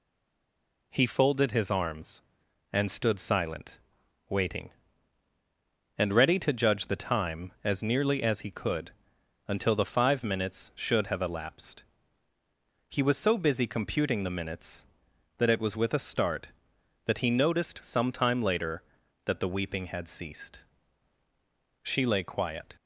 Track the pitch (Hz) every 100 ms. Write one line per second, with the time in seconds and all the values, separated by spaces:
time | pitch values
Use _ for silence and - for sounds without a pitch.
0 | _ _ _ _ _ _ _ _ _ -
1 | 127 - 135 139 135 113 101 95 85 78
2 | 76 - _ _ _ _ _ 101 104 -
3 | 117 101 - 101 82 78 - - _ _
4 | _ _ _ 98 90 87 85 _ _ _
5 | _ _ _ _ _ _ _ _ _ -
6 | 104 104 135 185 - 123 113 104 - 101
7 | - 117 87 80 90 _ 104 98 110 127
8 | 139 139 113 107 104 - 110 85 78 -
9 | _ _ _ _ - 101 - 107 98 -
10 | 123 143 110 95 92 - - - - 113
11 | 104 92 90 82 78 - - - _ _
12 | _ _ _ _ _ _ _ _ _ -
13 | 135 135 214 226 160 123 120 113 107 -
14 | 147 113 95 90 80 82 - - - _
15 | _ _ _ _ 117 110 110 110 113 139
16 | - - 95 78 - _ _ _ _ _
17 | - 110 120 123 151 165 165 - - 123
18 | 123 - 123 123 104 87 82 82 _ _
19 | _ _ - 92 95 95 98 98 90 90
20 | 85 - 82 - - - _ _ _ _
21 | _ _ _ _ _ _ _ _ - -
22 | 123 101 90 - 87 78 - -